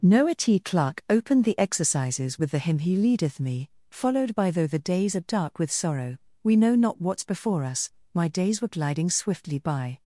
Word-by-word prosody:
Noah 250 - +7
T. 225 -10 +3
Clarke 160 -6 -1
opened 235 +3 +4
the 215 -3 +1
exercises 140 -8 0
with 155 -2 0
the 150 - -1
hymn 155 +2 0
"He 175 +5 0
leadeth 195 - +1
me," 130 +1 -5 0.2
followed 255 -2 -1
by 200 -3 +1
"Though 170 -2 0
the 155 +1 -2
days 185 +6 -1
are 190 - -1
dark 180 -3 -4
with 160 -3 -1
sorrow," 135 -7 -2 0.3
"We 220 0 +4
know 225 +2 +6
not 230 -6 +2
what's 190 +2 -2
before 190 -6 -2
us," 130 0 -2 0.2
"My 170 -2 +1
days 200 +7 -1
were 235 - -1
gliding 160 0 -2
swiftly 170 -5 -1
by." 135 -3 -5
175 Hz, 195 wpm, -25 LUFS, 145-215 Hz, 0.3 s, Noah